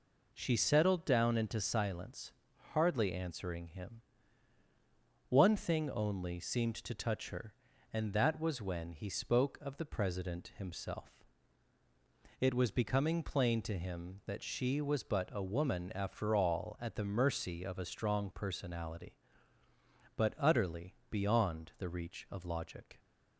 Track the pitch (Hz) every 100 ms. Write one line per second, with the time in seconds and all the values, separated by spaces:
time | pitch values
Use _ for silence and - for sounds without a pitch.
0 | _ _ _ - - 120 - 151 175 185
1 | - 120 117 117 110 110 - 113 104 87
2 | 95 - - _ _ _ - 156 175 139
3 | 101 92 90 - 92 85 85 90 95 113
4 | _ _ _ _ _ _ _ _ _ _
5 | _ _ _ 127 196 214 - 160 151 -
6 | 107 98 90 87 - 123 117 110 - 117
7 | - 107 - - 107 _ _ _ _ 110
8 | 110 104 131 156 160 131 98 87 85 80
9 | 104 - - 120 143 - 139 135 151 -
10 | 98 90 90 87 - - 95 - - -
11 | - _ - _ _ _ _ _ _ _
12 | _ _ - - 131 123 123 - 117 131
13 | 151 170 - 143 123 117 - 92 90 87
14 | 87 95 - 98 - - 123 139 143 147
15 | - 101 92 107 95 113 151 90 90 98
16 | 98 - 107 107 90 85 90 - 117 -
17 | 101 104 135 - - 85 92 92 87 -
18 | 107 104 101 - 101 87 90 85 82 82
19 | - _ _ _ _ _ _ _ _ _
20 | - - 110 - 147 143 92 85 90 -
21 | _ 104 98 113 95 80 80 - 90 87
22 | 85 - - 95 87 82 82 - - -
23 | _ _ _